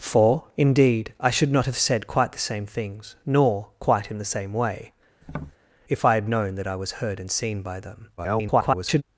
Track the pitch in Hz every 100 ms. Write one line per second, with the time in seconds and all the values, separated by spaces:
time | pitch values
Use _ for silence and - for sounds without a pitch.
0 | - 117 110 147 - - 139 135 131 117
1 | 107 _ 131 - 143 139 127 120 - 117
2 | - 143 120 - - 107 101 - 104 101
3 | - - - 143 131 101 104 _ - 107
4 | 104 107 104 110 98 110 117 95 - _
5 | _ _ - - - _ _ _ _ 127
6 | 127 113 104 113 101 95 95 95 95 -
7 | 113 98 92 - 113 104 95 92 95 98
8 | 110 - 87 110 107 120 127 92 90 151
9 | -